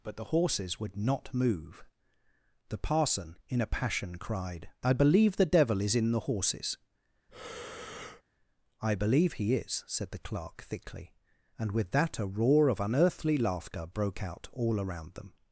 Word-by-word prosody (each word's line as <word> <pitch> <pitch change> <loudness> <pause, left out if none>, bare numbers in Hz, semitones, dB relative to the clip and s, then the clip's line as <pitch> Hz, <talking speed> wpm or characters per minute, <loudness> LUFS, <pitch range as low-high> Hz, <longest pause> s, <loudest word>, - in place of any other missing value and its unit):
But 105 - -10
the 110 - -8
horses 155 - 0
would 105 -2 -7
not 130 +7 -2
move. 115 - -2 0.8
The - - -5
parson, 100 - 0
in 125 -2 0
a 110 - -1
passion, 100 -7 -3
cried, 90 -4 -7
"I 130 +1 +4
believe 180 - +6
the 180 -3 +4
devil 115 -11 +4
is 105 +2 +2
in 115 -1 +2
the 115 -1 +1
horses!" - - 0 2.0
"I 110 -1 +1
believe 130 - +3
he 110 +5 +1
is," - - -3
said - - -4
the - - -9
clerk - - -9
thickly, - - -11 0.4
and 110 -3 -3
with 110 -4 -1
that 150 +4 +2
a 105 - -2
roar 125 +10 +4
of 120 - 0
unearthly 150 - +2
laughter 90 -7 -3
broke 100 +3 -4
out 90 -2 -8
all 115 -4 -1
around 90 -3 -7
them. 100 -1 -15
110 Hz, 160 wpm, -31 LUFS, 95-135 Hz, 2.0 s, believe